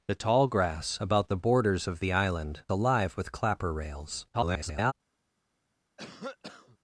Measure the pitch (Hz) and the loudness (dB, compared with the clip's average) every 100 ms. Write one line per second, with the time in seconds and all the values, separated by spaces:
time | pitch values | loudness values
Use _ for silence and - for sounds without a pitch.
0 | - 98 110 123 139 104 90 80 - - | -4 -2 2 4 4 4 0 -2 -6 -6
1 | 95 104 101 95 113 127 107 92 - 85 | 2 2 2 0 4 4 4 2 -2 -2
2 | 95 92 98 85 76 78 - 95 120 127 | 0 2 2 0 -4 -10 -2 0 2 2
3 | 95 - - - 110 101 90 78 76 71 | 0 -2 -8 -2 -2 0 -2 -4 -6 -10
4 | 80 - - 117 87 85 80 78 117 - | -10 -12 -6 -2 0 -2 -4 -2 -2 -2
5 | _ _ _ _ _ _ _ _ _ - | _ _ _ _ _ _ _ _ _ -18
6 | - - 254 - - - _ 113 | -18 -12 -12 -12 -18 -20 _ _